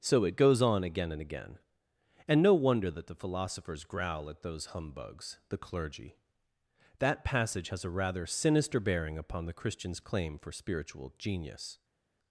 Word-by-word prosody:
So - - +5
it - - 0
goes 135 -3 +8
on 105 -6 +5
again 85 -1 -3
and 75 0 -7
again; 75 - -10 0.7
and 150 0 +7
no 200 +2 +10
wonder 125 - +4
that 85 -1 -9
the 90 - -12
philosophers 90 -3 -6
growl 80 -4 -4
at 75 - -17
those 80 -4 -8
humbugs, 80 -6 -10
the - - -5
clergy. 80 -6 -8 0.8
That - - +2
passage 110 -8 0
has 95 +1 -6
a 95 - -4
rather 95 -1 -2
sinister 150 - +3
bearing 85 -8 -1
upon 85 +2 -7
the 85 - -7
Christian's 85 0 -6
claim 85 -6 -4
for - - -13
spiritual 65 -1 -7
genius. 90 -7 -6
90 Hz, 160 wpm, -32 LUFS, 80-110 Hz, 0.8 s, no